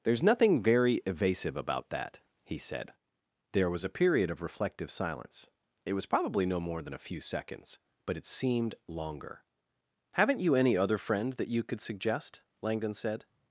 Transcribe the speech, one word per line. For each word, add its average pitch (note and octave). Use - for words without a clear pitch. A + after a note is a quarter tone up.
"There's A#2
nothing G3+
very B2
evasive F#2
about C2+
that," C2+
he D#2+
said: -
There F#2
was F2
a F#2+
period C3+
of D#2+
reflective -
silence. -
It F#2+
was G2
probably F3+
no F#2
more E2
than C#2+
a C#2
few D#2+
seconds, -
but -
it -
seemed A#2+
longer. D#2+
"Haven't A3+
you E3+
any B2+
other G2
friend A2+
that A#2
you A#2
could -
suggest?" A2
Langdon G#2+
said. A2